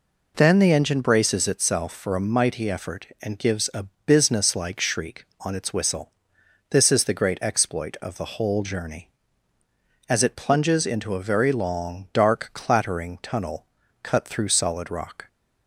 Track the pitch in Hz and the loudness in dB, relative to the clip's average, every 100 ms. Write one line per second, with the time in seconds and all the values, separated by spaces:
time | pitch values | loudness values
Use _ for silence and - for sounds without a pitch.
0 | _ _ _ - 151 190 190 151 147 139 | _ _ _ 4 6 8 6 6 4 0
1 | 127 110 110 95 101 90 - 90 85 - | 4 4 4 0 -2 -2 -2 -2 -4 -8
2 | - 92 101 123 123 117 110 90 - 92 | -4 -2 0 2 0 -2 -6 -4 -8 -12
3 | - - 107 101 117 107 - 110 98 _ | -14 -12 -10 -2 -2 0 -4 -6 -10 _
4 | - 151 - 110 - 98 87 95 - - | 4 4 4 0 0 -2 -8 -6 -4 -4
5 | 80 - _ _ 98 95 - 95 - 78 | -8 -14 _ _ -8 -6 -6 -4 -4 -6
6 | - _ _ _ _ _ _ 143 - 127 | -12 _ _ _ _ _ _ 4 4 4
7 | - 95 98 92 113 - - 80 76 - | 2 0 0 0 -2 0 0 -2 -8 -10
8 | 98 - 85 - 110 104 98 95 82 78 | -12 -10 -12 -4 0 0 -2 -6 -8 -12
9 | - _ _ _ _ _ _ _ _ _ | -16 _ _ _ _ _ _ _ _ _
10 | - 120 123 - - 143 156 165 - 113 | -2 2 2 -2 2 2 4 0 0 -4
11 | 107 95 98 104 135 127 90 87 87 90 | -4 -6 -2 0 0 0 -2 -4 -6 -10
12 | 92 117 107 113 - - - 117 101 87 | -4 4 4 2 -4 -10 2 2 2 -6
13 | 85 87 - 120 82 78 _ _ _ _ | -6 -12 -8 -6 -6 -10 _ _ _ _
14 | - 120 - - 104 - 90 85 85 85 | -2 -2 -2 -6 -2 0 0 -4 -8 -8
15 | 80 - - _ _ _ | -10 -14 -20 _ _ _